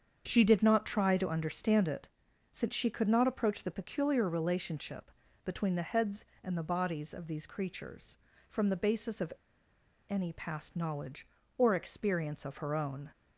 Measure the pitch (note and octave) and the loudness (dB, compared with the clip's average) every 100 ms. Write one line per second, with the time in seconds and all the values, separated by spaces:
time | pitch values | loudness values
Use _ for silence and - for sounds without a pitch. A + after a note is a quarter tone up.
0 | _ _ - A#3+ G#3 G#3+ G#3+ G#3+ G#3+ - | _ _ 2 4 8 8 8 4 2 0
1 | F#3+ F#3 F#3 D#3+ D#3 - - G#3+ F3 C#3 | 2 2 2 0 -2 -4 2 2 2 -2
2 | - _ _ _ _ - - - A#3 - | -8 _ _ _ _ -4 -4 0 -2 0
3 | G#3 A#3 B3+ B3+ G#3+ - - - - - | 2 4 4 2 0 0 -6 -6 -8 -2
4 | C#4+ C4+ F#3+ E3 E3 F3+ - D#3 - C#3 | 0 2 2 0 0 0 -2 -6 -6 -12
5 | - _ _ _ - - G3+ F3 E3+ A3+ | -12 _ _ _ -8 -2 0 0 0 0
6 | A3 G3+ - _ - F3 D#3+ F3 F3+ D3+ | 0 -4 -14 _ -4 -4 -2 -2 0 -2
7 | D3+ - D#3+ D#3 - - F#3 - C3 - | -6 -10 -6 -6 -6 -6 -6 -6 -12 -14
8 | - - _ _ _ - G3+ F#3 G#3 A3+ | -18 -20 _ _ _ 0 0 2 2 0
9 | - G#3+ D#3+ - _ _ _ _ _ _ | -4 -4 -6 -6 _ _ _ _ _ _
10 | _ G3+ F3 - - D#3 - E3+ E3 D3 | _ -4 -4 -6 -8 -8 -6 -4 -4 -4
11 | D3 - - _ _ - A#3+ F#3 - - | -8 -12 -18 _ _ 2 4 4 -2 -4
12 | G#3 F3 D3+ D3+ - - D3 D3+ D3 C3+ | 0 0 -2 -6 -8 -6 -2 -2 -2 -6
13 | D3+ _ _ | -12 _ _